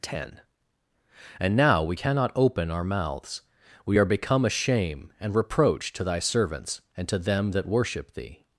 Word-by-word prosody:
Ten - - -8 1.0
And 95 +3 +1
now 140 - +6
we 85 +3 -3
cannot 135 +4 0
open 125 -11 +2
our 85 +1 -4
mouths, 90 -8 -4 0.4
we 100 +2 +3
are 100 - +7
become 105 +7 +1
a - - +3
shame 95 - -1
and 105 -2 -4
reproach 110 0 +2
to - - -5
thy 90 -2 -2
servants, 100 -3 -1 0.2
and 90 0 -6
to 100 +2 -1
them 100 +2 0
that 95 -1 -2
worship 115 +2 -2
thee. - - -14
100 Hz, 170 wpm, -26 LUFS, 90-115 Hz, 1.0 s, are